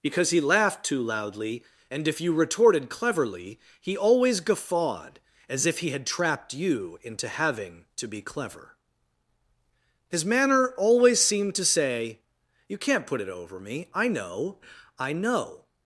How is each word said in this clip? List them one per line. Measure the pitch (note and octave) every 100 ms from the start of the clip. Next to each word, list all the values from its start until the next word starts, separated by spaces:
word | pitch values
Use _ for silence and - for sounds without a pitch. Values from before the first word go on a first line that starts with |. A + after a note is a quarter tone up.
Because | D3 F3+ E3+
he | E3+
laughed | C#3+ G3 G#3 -
too | - C#3
loudly | A2+ A2 G#2 G2+ A2 A#2 _ _ _
and | C#3 D#3
if | D3
you | F3
retorted | D#3+ D#3 - A3+ E3 B2+
cleverly | - A#3+ F3 A#2+ F2+ F2+ A2 _ _
he | - G3
always | G#3 B3 B3+ G#3
guffawed | D#3+ G3 - F3 D#3+ F2+ C#2 - _ _ -
as | C3+
if | E3 D#3
he | E3
had | C3+
trapped | A#2+ - E3+ C#3+ -
you | C3+ F#3 B2+ F2+ E2+
into | A#2 A2 A2+
having | - D#3 A#2 F#2 E2+ _ -
to | A#2
be | G#2
clever. | - - B2 D2+ - _ _ _ _ _ _ _ _ _ _ _ _ _ _
His | E3+
manner | E3+ A#3+ C4+ C4 B3+ G#3+
always | G#3 A#3+ B3 A#3
seemed | - G#3 G3+
to | F#3+
say, | F3 E3+ C3+ A#2+ A#2 A2 _ _ _ _ _
"You | G3+
can't | - C4
put | - C3
it | F#2+
over | F2+ E2+ F#2
me. | G2 C3+ F3+
I | F#3 A#3+
know. | D#3 F2+ F#2 E3+ - - - - -
I | C3
know...." | D#3+ A3 A#3 - - _ _